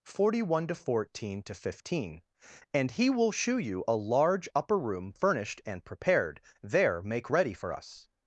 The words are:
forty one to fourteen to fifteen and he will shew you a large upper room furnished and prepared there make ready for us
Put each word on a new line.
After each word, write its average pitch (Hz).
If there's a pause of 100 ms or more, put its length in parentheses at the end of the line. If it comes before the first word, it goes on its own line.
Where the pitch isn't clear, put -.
forty 220
one 165
to 170
fourteen 107
to -
fifteen 95 (500)
and 135
he 220
will 233
shew 247
you 98
a 113
large 139
upper 202
room 98
furnished 143
and 95
prepared 95 (220)
there 104
make 117
ready 139
for 90
us - (180)